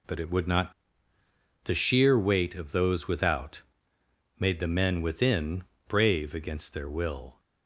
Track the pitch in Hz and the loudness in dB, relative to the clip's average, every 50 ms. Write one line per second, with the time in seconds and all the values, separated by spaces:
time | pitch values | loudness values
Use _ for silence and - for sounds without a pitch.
0 | _ - 85 80 82 82 87 92 85 87 87 90 92 - _ _ _ _ _ _ | _ -8 -6 -6 -4 -2 0 0 0 2 0 0 0 -2 _ _ _ _ _ _
1 | _ _ _ _ _ _ _ _ _ _ _ _ _ - 90 - - - 131 127 | _ _ _ _ _ _ _ _ _ _ _ _ _ -4 -2 0 0 2 4 6
2 | 131 139 135 117 95 101 101 95 87 87 - 87 80 71 - 90 90 92 92 85 | 6 6 6 4 4 4 2 2 2 -2 -4 -10 -12 -2 2 2 4 4 2 0
3 | - - 87 80 95 87 78 67 69 73 - - _ _ _ _ _ _ _ _ | 0 -4 -2 2 2 2 2 0 -4 -12 -16 -20 _ _ _ _ _ _ _ _
4 | _ _ _ _ _ _ _ _ 95 95 90 78 80 82 85 92 95 92 92 85 | _ _ _ _ _ _ _ _ 0 0 0 0 -2 -2 0 0 0 0 0 -2
5 | 80 82 78 - 123 131 117 85 76 76 85 95 - _ _ _ _ _ - 101 | -2 -4 -2 0 0 0 0 0 -2 -4 -6 -6 -8 _ _ _ _ _ 0 2
6 | 110 110 92 80 76 73 82 82 78 78 80 80 - - - 78 71 71 73 82 | 2 2 2 0 -4 -6 -8 -8 -8 -8 -8 -8 -8 -8 -8 -10 -10 -6 -4 -4
7 | 85 82 71 65 65 65 - _ _ _ _ _ _ | -4 -4 -4 -6 -12 -16 -20 _ _ _ _ _ _